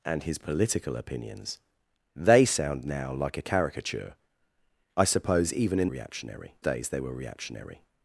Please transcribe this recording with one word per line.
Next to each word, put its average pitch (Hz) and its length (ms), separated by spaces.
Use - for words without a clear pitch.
And 80 200
his 78 160
political 78 560
opinions! 57 640
They 110 280
sound 71 420
now 69 280
like 69 240
a 73 60
caricature. 73 720
I 95 60
suppose 87 500
even 95 260
in 92 120
reactionary 53 720
days 62 300
they 67 100
were 64 140
reactionary. 57 680